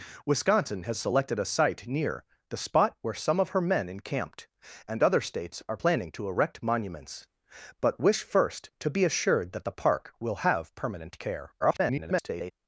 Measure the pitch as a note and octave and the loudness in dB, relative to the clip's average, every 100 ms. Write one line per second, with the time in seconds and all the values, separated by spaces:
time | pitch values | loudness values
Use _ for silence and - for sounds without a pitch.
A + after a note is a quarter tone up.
0 | - - - C#3+ - G#3 - G2 F#2 A#2 | -18 -10 0 2 4 2 2 -4 -4 -2
1 | G#2+ B2+ C3 G#2+ F#2+ - C#3+ F2 A#2 C#3+ | 2 2 2 0 0 2 2 2 -4 -2
2 | C3 B1+ _ _ _ A2+ - D3+ G#3+ _ | -2 -4 _ _ _ -8 2 4 4 _
3 | A2+ - - F3 F3+ F#3+ F3 E3+ F2+ G2 | -6 -2 0 2 2 0 2 0 -2 -8
4 | - C3+ D#2+ - - _ - - - A2+ | -4 -4 -4 -8 -20 _ -20 -20 -8 2
5 | D#3 F3 - - E2+ - - A2 E3+ D3+ | 4 4 0 -6 -8 -10 -8 -2 0 0
6 | E2+ - G2+ F#2 D3+ - A2+ A#2 G2+ D#2+ | -2 -6 -2 0 0 0 -2 0 -2 -8
7 | C2+ - - _ _ - - _ A#2+ - | -12 -16 -18 _ _ -20 -20 _ 0 4
8 | D#3 G#3+ - G3 F#2 - - _ D3+ C#3 | 2 2 0 2 2 -2 -18 _ -2 2
9 | F3 - - C3+ F2+ G#2 - - D3 F2 | 2 2 2 2 0 -6 -6 0 0 0
10 | - _ A#2 G2+ F3+ G2 E2 - B2+ F#2 | -4 _ -4 0 0 0 -4 -6 -6 -6
11 | E2 - A2 E2 C#2 _ C3+ - D#3+ C#3 | -10 -8 -6 -6 -8 _ 0 2 0 0
12 | - F3+ - F2 F2+ _ | 0 -2 -2 -6 -6 _